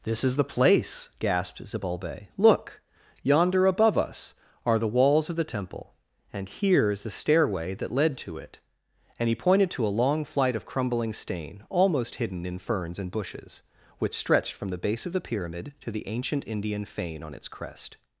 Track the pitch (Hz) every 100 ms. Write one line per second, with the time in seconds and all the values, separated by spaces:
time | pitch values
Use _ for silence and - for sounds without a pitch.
0 | 113 113 131 135 139 - 131 202 196 -
1 | - _ 107 90 90 - - 107 92 90
2 | 85 71 101 - 208 - - - _ _
3 | _ _ 131 147 180 185 190 185 220 143
4 | - - - - _ _ 123 113 110 120
5 | 135 147 151 165 156 107 95 - - _
6 | _ _ _ 101 98 - 196 170 107 101
7 | 113 - - 160 139 92 85 95 - 123
8 | 156 131 - 78 73 - _ _ _ _
9 | _ _ 117 113 180 196 190 - 107 104
10 | 127 156 147 - 131 113 - 135 127 120
11 | 113 104 - 90 76 98 - - 190 151
12 | 117 - 113 90 90 90 - 104 85 87
13 | 92 107 98 - - - _ _ _ _
14 | 107 - - 143 - - 101 92 104 113
15 | 175 180 - 110 87 85 127 - - 107
16 | - 113 - 143 - 107 104 104 101 -
17 | 87 78 78 62 - - 71 69 - -
18 | _ _